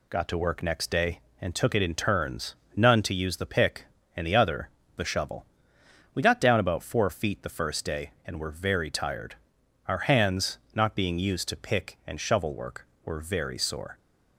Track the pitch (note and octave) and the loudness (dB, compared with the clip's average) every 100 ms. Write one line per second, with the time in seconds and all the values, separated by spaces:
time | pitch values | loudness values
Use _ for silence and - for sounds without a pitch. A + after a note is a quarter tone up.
0 | _ F2+ F2 E2+ E2+ E2 E2+ D#2+ - F2 | _ -4 -2 0 0 0 -2 -2 0 0
1 | E2+ E2+ _ _ F#2+ - B2+ G#2+ F2+ D#2+ | 0 -2 _ _ -8 0 2 2 0 0
2 | - G2 C#2 A#1 - - _ - A#2+ A2+ | 0 0 -2 -6 -10 -14 _ 4 6 6
3 | - F#2+ F#2 - F#2 - F#2+ - - _ | 4 -2 -2 -4 -2 2 2 0 -20 _
4 | _ - E2 A2 F#2+ C#2+ - _ _ - | _ -6 2 4 4 0 -8 _ _ -8
5 | E2 - C#2+ - - _ _ _ - - | -4 -4 -4 -8 -14 _ _ _ -20 -20
6 | _ - G3+ A#3+ B2+ A#2 F2+ E2 - A#2+ | _ 0 2 4 6 6 4 -2 0 2
7 | G2 - G#2+ G2 - - D#2 - F2+ D2 | 2 0 -4 -4 -8 -4 -4 -2 -4 -4
8 | C#2+ _ - E2+ D#2 D#2 F#2+ F#2+ D2+ - | -6 _ -12 -8 -8 -4 0 0 0 -4
9 | D2 A#1 - - _ _ _ _ - F#2+ | -4 -6 -10 -18 _ _ _ _ -6 -4
10 | - C3 G2+ F#2 - - _ A2 A2 - | 2 4 4 0 -4 -8 _ 0 0 2
11 | F2+ F2 G2 F2+ - - - G2+ - - | 0 0 0 -2 -4 -8 -2 -4 -4 -18
12 | - D#2+ - A2 D#2+ C2 B1 - - _ | -12 -10 0 0 0 -6 -10 -12 -20 _
13 | - D#2+ D#2+ F#2 C2+ B1 - C2+ - - | -8 -8 -4 -2 -2 -4 -4 -4 -10 -16
14 | _ _ _ | _ _ _